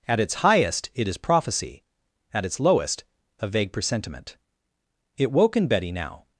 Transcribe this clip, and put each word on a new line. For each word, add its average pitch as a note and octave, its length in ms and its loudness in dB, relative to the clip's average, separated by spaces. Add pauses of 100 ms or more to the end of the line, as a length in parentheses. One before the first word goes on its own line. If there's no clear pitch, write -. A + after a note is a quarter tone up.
At A#2 120 2
its G#2+ 160 0
highest, F3 580 2
it A2+ 140 -2
is F#2+ 100 -4
prophecy; - 680 -2 (480)
at G#2 120 -2
its F#2 160 -6
lowest, C#3 440 2 (340)
a G#2 100 -4
vague G2+ 240 0
presentiment. - 640 -6 (800)
It C3 160 0
woke G#3 240 4
in G3 120 2
Betty F2+ 240 0
now. E2+ 320 -8 (140)